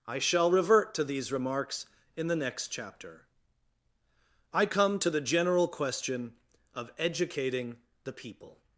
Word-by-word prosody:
I 125 +4 -5
shall 170 +4 +4
revert 195 +3 +5
to 155 - +1
these 135 -3 -5
remarks 135 +1 -3 0.3
in 160 0 -4
the 170 - +1
next 135 -7 -3
chapter, - - -11 1.3
I 210 - +4
come 200 -1 +2
to 175 - +2
the 155 -2 -1
general 175 +5 +3
question 125 -5 -4 0.4
of 120 0 -9
educating 130 -8 -2 0.3
the - - -9
People. - - -17
155 Hz, 135 wpm, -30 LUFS, 130-175 Hz, 1.3 s, revert